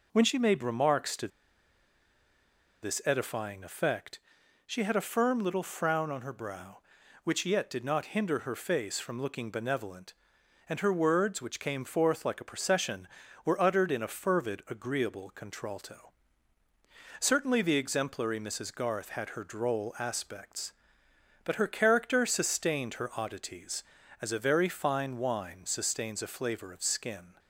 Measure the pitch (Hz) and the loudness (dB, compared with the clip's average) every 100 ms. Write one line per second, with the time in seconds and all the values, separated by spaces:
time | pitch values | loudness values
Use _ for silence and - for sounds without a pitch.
0 | _ 214 226 269 233 180 123 117 147 143 | _ 4 6 4 4 4 2 4 4 4
1 | - - 104 _ _ _ _ _ _ _ | 0 -4 -6 _ _ _ _ _ _ _
2 | _ _ _ _ _ _ _ _ 104 - | _ _ _ _ _ _ _ _ -6 -2
3 | - 131 - 117 104 101 90 - 165 110 | 2 2 0 -4 -6 -8 -14 0 0 0
4 | - - _ _ _ _ - - 202 214 | -6 -18 _ _ _ _ -8 -2 0 0
5 | - 233 247 254 190 185 - - 160 160 | 0 2 4 4 2 0 -4 0 2 2
6 | 156 135 131 120 110 95 92 95 _ - | 0 -4 -8 -6 -6 -6 -12 -18 _ -20
7 | - - - 156 175 208 - 170 127 151 | -20 -8 -2 0 2 2 0 -4 0 0
8 | - 208 202 135 131 113 - 165 101 - | 0 -2 2 0 -2 -6 0 0 0 -6
9 | - 120 135 - 113 107 117 135 104 92 | -6 -4 -4 -4 -6 -4 0 0 -2 -12
10 | 92 _ _ _ _ _ - 160 202 180 | -18 _ _ _ _ _ -8 0 2 4
11 | 160 170 202 190 123 - 147 139 127 165 | 6 6 2 -2 -8 -6 -4 -4 -2 4
12 | 160 156 131 - - - - 185 - 98 | 4 4 -2 -4 -10 -6 2 2 2 -6
13 | 92 - - - - 185 185 190 185 127 | -10 -20 -20 -4 0 4 4 4 2 0
14 | 110 - - 180 117 98 - 113 120 139 | -2 -2 2 2 0 -6 -8 -8 -4 0
15 | 113 98 98 - 104 - 110 98 - 104 | 0 -2 -12 -14 -12 -8 -8 -8 -10 -16
16 | - _ _ _ _ _ _ _ _ - | -20 _ _ _ _ _ _ _ _ -20
17 | - - - 277 277 247 170 143 135 143 | -18 -2 2 4 4 2 4 2 2 -2
18 | 135 - 113 110 107 - 110 - 120 104 | -2 -2 -2 -2 -4 -6 -8 -4 -2 -2
19 | - - 107 - 98 107 120 113 107 - | -4 -8 -6 -8 -10 -2 0 0 -2 -4
20 | 120 - - 101 - - - _ _ _ | -4 -4 -8 -14 -12 -10 -10 _ _ _
21 | _ _ _ _ - 165 202 - 220 233 | _ _ _ _ -4 0 -2 4 6 6
22 | - 254 240 - - - 170 147 120 - | 4 2 2 0 0 0 0 0 -4 -4
23 | 120 - 110 98 - 90 80 - - - | -6 -4 -6 -6 -10 -12 -8 -8 -8 -20
24 | - - 113 113 127 156 180 - 147 135 | -20 -10 -4 0 4 4 2 0 0 0
25 | 139 123 127 110 90 92 90 - 101 - | -2 -2 0 0 -4 -10 -6 -2 -2 -2
26 | 113 101 107 - 123 110 95 90 - - | -4 -4 -8 -4 -2 -2 -8 -6 -4 -2
27 | 127 98 87 - | -6 -10 -14 -20